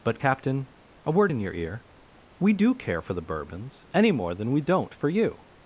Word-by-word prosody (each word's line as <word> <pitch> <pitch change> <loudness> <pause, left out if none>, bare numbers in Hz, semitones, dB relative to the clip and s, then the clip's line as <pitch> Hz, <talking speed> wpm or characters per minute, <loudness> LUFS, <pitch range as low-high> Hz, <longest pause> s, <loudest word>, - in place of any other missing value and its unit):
But, 115 - -1
Captain, 135 0 0 0.4
a 150 - 0
word 200 0 +5
in 130 -7 -2
your 95 -3 -5
ear: 85 -2 -7 0.5
we 200 +4 +5
do 215 +5 +4
care 255 - -4
for 95 - -6
the 90 - -6
Bourbons 85 - -10
any 210 +3 +7
more 85 - -2
than 110 +6 -3
we 150 - +3
don't 180 +3 +1
for 145 - -2
you! 220 +8 0
135 Hz, 210 wpm, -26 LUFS, -, 0.5 s, any